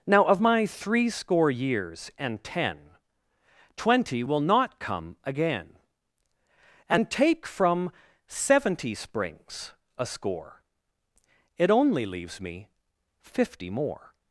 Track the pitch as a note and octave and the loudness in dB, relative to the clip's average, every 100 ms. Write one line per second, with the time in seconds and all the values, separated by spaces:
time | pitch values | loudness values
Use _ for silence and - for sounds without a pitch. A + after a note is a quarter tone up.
0 | - G3+ E3+ F#3+ A#3 A3+ G#3+ - - A#3 | 4 4 6 4 4 2 0 -4 -2 0
1 | A#3+ - - F3 D#3 B2 C3+ A2+ F2 E2 | 0 -4 0 2 4 2 -2 -2 -4 -10
2 | - - C3+ A2 - F3 B2+ D2 D2 _ | -16 -8 -6 -6 -8 -2 -2 -4 -18 _
3 | _ _ _ _ _ _ _ - A3+ B3 | _ _ _ _ _ _ _ -4 2 2
4 | A3+ A#2+ B2 D3 D3+ A3+ B3+ _ - F#2 | 2 -4 0 0 2 2 0 _ -6 -6
5 | E2 - - C#3 E3 A#2+ D#2 _ _ _ | -8 -12 -8 -4 -2 -2 -8 _ _ _
6 | _ _ _ _ _ _ _ _ _ A3+ | _ _ _ _ _ _ _ _ _ 0
7 | A3+ - D4+ D#4+ - - F3+ F3 F3+ _ | 2 2 2 2 -6 0 2 2 -4 _
8 | _ _ _ - - C#4 A#3+ F3 B2 G2+ | _ _ _ -8 2 2 4 -4 -4 -8
9 | - A2+ F2+ D2+ _ - - _ _ - | -6 -6 -6 -8 _ -16 -16 _ _ -10
10 | B2 - G#2 F2 D2 - _ _ _ _ | -8 -6 -6 -6 -8 -20 _ _ _ _
11 | _ _ _ _ _ - F3+ A3 D4 E3 | _ _ _ _ _ 0 4 4 4 2
12 | G#2 F2+ E2+ - F#2 F2 G#2+ _ _ _ | -2 -6 -10 -10 -10 -10 -16 _ _ _
13 | _ _ - - A#3 - F2 G#2+ C#3+ D#2 | _ _ -6 -2 -2 -2 -8 -4 -4 -6
14 | - _ _ | -16 _ _